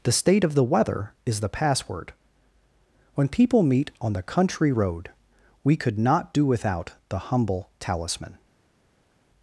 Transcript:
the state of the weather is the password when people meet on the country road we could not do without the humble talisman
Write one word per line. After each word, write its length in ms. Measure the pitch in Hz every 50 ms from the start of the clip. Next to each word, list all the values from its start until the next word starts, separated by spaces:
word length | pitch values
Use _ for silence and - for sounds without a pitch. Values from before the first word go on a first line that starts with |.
| _
the 80 | 123
state 320 | 117 - - 180 190 214 190
of 120 | 160 147
the 80 | 143 127
weather 480 | 117 160 214 - - 95 98 104 - _ _ _
is 140 | 127 110 104
the 80 | 107 101
password 640 | - - 151 147 135 - - - 101 82 - - - _ _ _ _ _ _ _ _ _ _ _ _ _ _ _ _ _ _ _ _
when 140 | - 143
people 340 | 139 - - 247 247 - 233
meet 300 | 180 139 127 127 147 - _ _
on 120 | - 110 104
the 100 | 101 -
country 480 | - - 175 185 180 - - 160 147
road 400 | 131 113 101 92 85 85 - - _ _ _ _ _ _ _ _ _ _
we 140 | _ 135 156
could 220 | 160 - 123 104
not 340 | 107 113 123 147 175 - -
do 140 | - 147 147
without 480 | 135 123 107 - 107 92 85 82 - - _ _ _
the 80 | 104
humble 520 | 92 - - 131 123 117 98 95 92 92 _ _ _
talisman 580 | - - 92 82 82 82 - - 80 - - - _ _ _ _ _ _ _ _ _ _ _ _ _ _ _ _ _ _ _ _